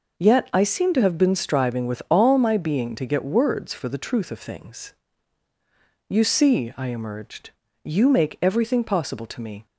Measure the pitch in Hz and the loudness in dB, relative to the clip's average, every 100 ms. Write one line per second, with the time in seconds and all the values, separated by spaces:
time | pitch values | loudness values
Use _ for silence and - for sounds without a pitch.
0 | _ _ 190 254 - 180 202 - 359 302 | _ _ 4 4 2 0 0 0 0 2
1 | 196 165 185 190 - 143 127 123 123 123 | 2 2 2 2 0 0 0 0 -4 -6
2 | - 175 240 269 233 214 160 143 120 117 | 2 4 4 4 2 0 0 -2 -2 -6
3 | 127 143 139 190 285 - - - 123 135 | -4 -2 0 0 0 -2 -6 -8 -6 -6
4 | - 240 180 110 - 87 - - - _ | -4 -4 -4 -10 -10 -12 -14 -18 -18 _
5 | _ _ _ _ _ _ _ _ _ _ | _ _ _ _ _ _ _ _ _ _
6 | _ 202 220 - 294 208 117 - 127 117 | _ 0 0 2 4 2 -2 -6 -6 -4
7 | 110 104 107 - - _ _ _ 156 160 | -6 -8 -10 -16 -20 _ _ _ -4 2
8 | 262 247 156 - 185 214 226 247 226 190 | 4 4 2 0 0 0 0 -2 0 -2
9 | 147 113 113 - 113 104 - | -2 -8 -10 -10 -10 -10 -16